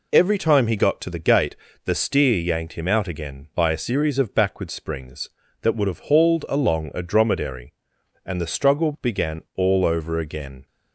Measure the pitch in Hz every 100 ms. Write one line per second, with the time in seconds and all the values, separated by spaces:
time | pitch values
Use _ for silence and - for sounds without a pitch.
0 | _ 151 180 208 160 143 117 107 101 -
1 | - 85 98 110 76 - - _ - 90
2 | - 139 139 98 85 82 80 - 82 110
3 | 95 80 73 67 71 - 82 80 - 135
4 | 156 131 117 - 101 - 90 - - 69
5 | 64 67 - _ _ _ 113 110 98 87
6 | - 151 165 165 - 147 120 80 78 -
7 | 87 104 113 87 73 64 67 _ _ _
8 | _ _ - 90 85 - 139 147 156 143
9 | 127 98 80 78 _ - 92 95 87 82
10 | 80 82 76 80 69 65 - _ _